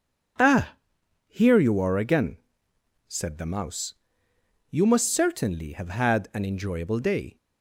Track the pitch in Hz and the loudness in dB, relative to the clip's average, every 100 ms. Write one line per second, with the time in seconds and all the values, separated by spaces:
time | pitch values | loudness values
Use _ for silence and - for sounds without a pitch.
0 | _ _ _ - 262 254 - _ _ _ | _ _ _ 2 4 4 0 _ _ _
1 | _ _ _ - 240 233 123 98 92 95 | _ _ _ 2 6 6 6 2 2 0
2 | 113 160 92 85 _ _ _ _ _ _ | 2 0 0 -6 _ _ _ _ _ _
3 | _ - 85 78 82 98 82 - - _ | _ -8 -8 -8 -6 -6 -8 -10 -12 _
4 | _ _ _ _ _ _ _ 139 208 240 | _ _ _ _ _ _ _ 0 2 2
5 | - - 349 339 113 82 76 73 87 98 | 0 0 0 0 -4 -4 -10 -10 -8 -2
6 | 123 110 95 107 98 98 98 85 85 113 | 2 2 -2 -6 -6 -6 -6 -6 -4 -4
7 | 160 175 64 _ _ _ | -2 -4 -8 _ _ _